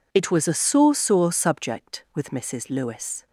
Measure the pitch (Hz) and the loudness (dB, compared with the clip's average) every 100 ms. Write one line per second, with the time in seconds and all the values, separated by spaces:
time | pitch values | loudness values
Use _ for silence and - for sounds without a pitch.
0 | _ 190 - 170 170 160 - 285 294 285 | _ -2 2 0 0 -2 0 4 4 4
1 | - 190 170 - 170 151 - 117 _ - | 2 2 2 2 0 -2 -6 -8 _ -18
2 | _ 156 - 135 - 123 - 131 123 107 | _ -8 -6 -8 -6 -10 -6 -4 -4 -8
3 | - - _ | -10 -12 _